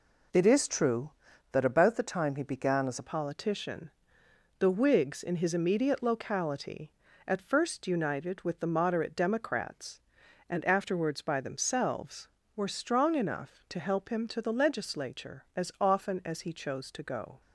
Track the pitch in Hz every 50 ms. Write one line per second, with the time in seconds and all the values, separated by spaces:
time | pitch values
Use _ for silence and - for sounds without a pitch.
0 | _ _ _ _ _ _ - 180 175 214 262 285 - - - - 170 135 117 117
1 | 139 156 _ _ _ - - _ _ _ - 135 123 127 127 165 175 220 226 -
2 | 233 - - 185 156 147 135 147 135 - 135 127 - 135 135 139 135 131 123 -
3 | 120 - - 160 151 143 147 - - 220 202 - - 143 107 - 165 151 _ _
4 | _ _ _ _ _ _ _ _ _ _ _ _ 190 185 185 196 262 285 277 185
5 | 135 139 143 - - - 180 160 180 170 165 170 165 175 202 214 254 277 254 -
6 | - 233 233 226 - - 214 190 175 151 143 139 - - - - 151 - _ _
7 | _ _ - _ - - 185 190 - - 269 294 339 330 - - - 190 175 165
8 | 160 147 147 139 160 175 190 - - 175 160 _ - 165 165 160 170 180 175 170
9 | 156 - 156 - 175 180 214 220 - - - 117 - - - _ - - - _
10 | _ _ _ _ - - - _ _ _ 170 170 - - 185 196 - - 190 170
11 | 160 156 139 - - - 147 135 127 113 - - - - - 254 226 156 120 -
12 | - 139 - - - _ _ _ _ _ _ 214 202 190 - - - - 240 247
13 | 277 320 330 294 220 156 104 - 143 - _ - _ _ - 180 135 202 196 196
14 | 196 - 240 220 233 220 - 233 220 226 226 247 285 320 277 220 190 - - 156
15 | 139 120 - - - - - 131 - _ _ 185 180 - - _ 202 190 190 196
16 | - - 190 185 - 165 160 - - 175 160 - - 151 135 131 - - - -
17 | 147 - 135 113 90 80 127 - _ _